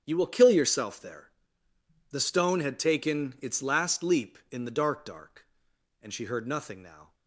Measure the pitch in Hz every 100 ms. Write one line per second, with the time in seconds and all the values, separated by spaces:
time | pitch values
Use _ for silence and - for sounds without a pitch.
0 | - 165 175 - 247 185 127 - 107 -
1 | 90 78 - _ _ _ _ _ _ _
2 | _ 143 - 180 180 180 143 123 160 156
3 | 156 147 139 - 135 - 135 147 175 -
4 | 170 165 104 - _ 127 120 120 151 147
5 | - 80 76 - _ _ _ _ _ _
6 | 107 - 104 120 113 147 - 95 90 78
7 | 76 _